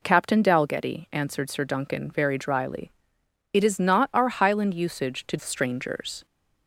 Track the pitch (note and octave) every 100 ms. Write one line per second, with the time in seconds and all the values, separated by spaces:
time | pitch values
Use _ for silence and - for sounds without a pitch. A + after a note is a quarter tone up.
0 | - F3+ - G#3+ G3 E3 D3 - B2+ D#3+
1 | E3 D3 C#3+ - C#3 - C#3 C3+ C#3 C3+
2 | C#3+ - C#3+ C3+ - C3+ C3 - - _
3 | _ _ _ _ _ G3+ G#3 F#3+ F#3 F#3+
4 | - - B3+ - G3 G#3 G3+ E3+ F3 -
5 | C3 B2+ - D3+ - - B2+ B2 - -
6 | - - _ _ _ _